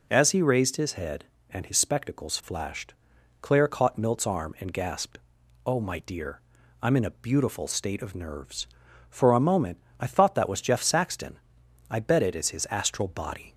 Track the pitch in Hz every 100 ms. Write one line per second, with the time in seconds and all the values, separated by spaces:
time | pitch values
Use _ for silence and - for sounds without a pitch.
0 | _ 117 147 190 156 127 131 - 151 -
1 | 82 73 - _ _ 95 - 143 - 147
2 | - - 80 - - 87 71 - - _
3 | _ _ _ _ - 143 147 - 127 -
4 | 113 117 110 90 78 - 92 87 90 73
5 | - - _ _ _ _ - 127 98 87
6 | - 87 73 - _ _ _ _ 120 135
7 | 104 - 113 139 123 - 76 - 101 101
8 | 104 92 82 73 69 - - - - -
9 | - - 127 120 151 190 98 85 _ -
10 | 135 - 196 - 92 95 - 120 - 160
11 | 180 - 69 - _ _ _ _ - 113
12 | 110 160 95 82 - 80 - 104 - -
13 | 95 82 78 78 -